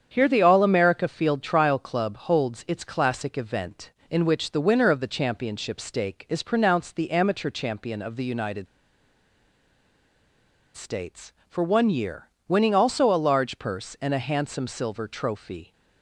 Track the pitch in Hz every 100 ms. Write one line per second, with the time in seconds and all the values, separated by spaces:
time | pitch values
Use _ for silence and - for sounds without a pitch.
0 | _ 247 269 254 175 190 202 180 175 170
1 | 175 - 156 143 - 165 151 135 - 123
2 | 110 104 - 165 131 117 - 170 - -
3 | 135 127 139 - 110 110 87 - - _
4 | _ 165 165 156 - 151 160 240 233 139
5 | 123 - 131 117 117 104 - 104 - -
6 | 98 - - 165 - 233 208 175 - -
7 | 165 165 196 190 147 - 123 107 117 110
8 | 101 117 127 120 107 101 95 _ _ _
9 | _ _ _ _ _ _ _ _ _ _
10 | _ _ _ _ _ _ _ - - 107
11 | 87 - - _ _ - 170 214 233 143
12 | 101 73 - _ - 190 220 196 247 -
13 | 247 180 151 139 127 - 120 95 - -
14 | 139 139 123 147 143 - 127 - 120 107
15 | 107 - 127 104 - 90 90 _ _ _